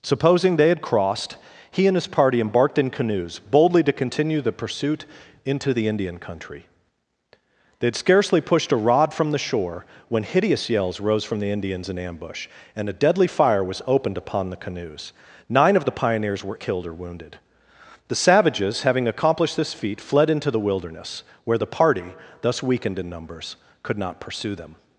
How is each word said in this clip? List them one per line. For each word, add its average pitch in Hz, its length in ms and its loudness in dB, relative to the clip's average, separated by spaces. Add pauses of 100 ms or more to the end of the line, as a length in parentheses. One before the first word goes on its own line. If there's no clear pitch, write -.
Supposing 170 520 4
they 151 140 6
had 175 120 0
crossed, 101 540 -2 (340)
he 190 180 2
and 196 80 4
his 170 120 0
party 131 340 2
embarked 117 360 2
in 131 120 2
canoes, 101 500 -4 (120)
boldly 170 320 6
to 143 100 2
continue 151 480 -2
the 117 100 0
pursuit 143 540 -6 (400)
into 135 280 -2
the 113 140 0
Indian 98 300 -4
country. 82 480 -16 (1120)
They 123 80 0
had 113 80 0
scarcely 185 460 4
pushed - 300 0
a 143 40 4
rod 123 380 4
from 156 180 0
the 151 80 -2
shore 90 460 -4 (220)
when 110 160 0
hideous 185 460 0
yells 98 300 0
rose 104 240 0
from 107 160 -4
the 101 100 -2
Indians 95 400 -4
in 92 80 -6
ambush, 85 500 -10 (280)
and 104 140 -4
a 98 40 -6
deadly 170 340 4
fire 113 360 2
was 92 240 -6
opened 131 300 0
upon 95 320 -4
the 90 60 -8
canoes. 87 580 -12 (360)
Nine 147 260 4
of 170 100 0
the - 60 -2
pioneers 107 520 -4
were 101 140 -10
killed 90 320 -6
or 82 80 -10
wounded. 85 440 -14 (720)
The 120 80 -4
savages, 160 680 4
having 127 240 2
accomplished 160 500 0
this - 180 -2
feat, 107 260 -6
fled 147 300 2
into 151 200 0
the 113 100 0
wilderness, 87 600 -4 (220)
where 117 140 0
the 107 80 0
party, 95 480 0 (280)
thus 120 200 -2
weakened 120 360 -2
in 90 120 -8
numbers, 82 460 -14 (260)
could - 160 -2
not 92 220 -6
pursue - 360 -8
them. 80 200 -18 (220)